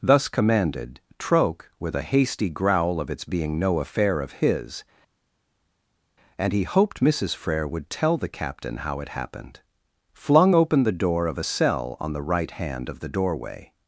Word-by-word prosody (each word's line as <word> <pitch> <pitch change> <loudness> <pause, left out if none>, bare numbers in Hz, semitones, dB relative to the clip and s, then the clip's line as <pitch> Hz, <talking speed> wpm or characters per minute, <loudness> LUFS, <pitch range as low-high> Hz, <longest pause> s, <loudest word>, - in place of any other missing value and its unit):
Thus 140 +1 +6
commanded, 80 - 0 0.2
Troke, - - +1
with - - -5
a - - -1
hasty 130 -7 +1
growl 90 0 +1
of 75 - -5
its - - -6
"being 80 -3 -3
no 95 -2 +1
affair 100 -6 0
of 70 -2 -9
his, - - -1 1.6
and 95 0 0
he 100 -2 +1
hoped 195 - +2
Missus 135 - +2
Frere 80 -2 -3
would 80 0 -8
tell 160 +1 +1
the - - -4
captain - - -7
how 70 -1 -5
it 70 - -9
happened" 65 0 -10 0.5
flung 160 +6 +6
open 160 -5 +5
the 110 - +2
door 85 -1 0
of 80 - -4
a - - -3
cell 60 -1 0
on 75 0 -5
the 75 - -5
right 85 +2 -2
hand 65 -2 -7
of - - -9
the - - -8
doorway. 90 -9 -4
90 Hz, 175 wpm, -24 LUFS, 75-110 Hz, 1.6 s, Thus